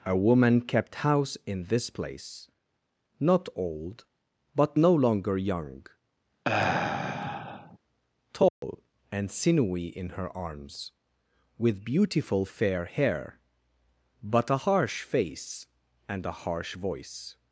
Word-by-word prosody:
A 95 0 +1
woman 120 +4 +6
kept 115 -2 -1
house 145 -2 +1
in 95 -3 -6
this 115 +6 -1
place, - - -10 0.7
not 180 +4 +4
old, 85 +3 -7 0.5
but 145 +1 +3
no 170 +3 +8
longer 105 - +2
young; 85 -9 -5 2.5
tall, - - +1 0.3
and 100 -1 -4
sinewy 105 - +2
in 90 +1 -9
her 90 0 -7
arms, 75 -5 -10 0.7
with 110 -4 +1
beautiful 140 - +1
fair 95 -2 -1
hair: - - -2 0.8
but 115 +4 +1
a 135 - +5
harsh 190 +5 +1
face, - - -3 0.4
and 95 -2 -6
a 85 - -4
harsh 85 0 -6
voice. - - -8
105 Hz, 105 wpm, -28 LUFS, 90-135 Hz, 2.5 s, no